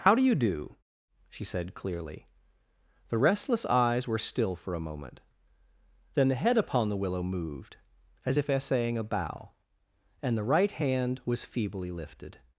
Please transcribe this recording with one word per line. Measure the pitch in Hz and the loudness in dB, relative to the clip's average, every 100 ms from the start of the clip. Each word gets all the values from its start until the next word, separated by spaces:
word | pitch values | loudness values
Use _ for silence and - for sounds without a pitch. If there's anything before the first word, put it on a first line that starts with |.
'How | 185 | 6
do | 233 | 6
you | 262 | 4
do?' | 180 113 78 - - _ _ _ _ _ | 4 2 0 -6 -14 _ _ _ _ _
she | - | -12
said | 104 92 87 | -6 -4 -6
clearly. | - 95 85 78 - - _ _ _ _ _ _ _ _ | -6 -6 -4 -6 -12 -16 _ _ _ _ _ _ _ _
The | 113 | 2
restless | 139 208 - 240 | 4 2 0 -2
eyes | - 123 120 120 123 | 2 2 4 2 0
were | 113 | -2
still | - - 104 | 0 0 0
for | 90 - | -2 -4
a | 85 80 | -4 -4
moment; | 76 69 - _ _ _ _ _ _ _ _ _ | -6 -10 -14 _ _ _ _ _ _ _ _ _
then | - 131 | 2 2
the | 123 | 4
head | 196 240 | 2 2
upon | - 127 107 | 2 2 2
the | 101 | 0
willow | 98 90 | 0 0
moved | 92 92 82 71 - - _ _ _ _ | -2 -2 -4 -6 -12 -20 _ _ _ _
as | - 139 | -2 0
if | 143 | 0
essaying | 135 - 127 117 117 | -2 0 0 0 -2
a | |
bow, | 110 101 85 - - _ _ _ _ _ _ _ | -2 -2 -2 -6 -14 _ _ _ _ _ _ _
and | 131 113 | -2 0
the | 107 | 2
right | 156 202 | 2 2
hand | - 143 131 127 127 - | 0 0 0 0 -2 -2
was | 120 | -4
feebly | - 123 104 98 90 | -4 -4 -2 -4 -6
lifted. | 87 76 - 78 - _ | -6 -8 -12 -16 -16 _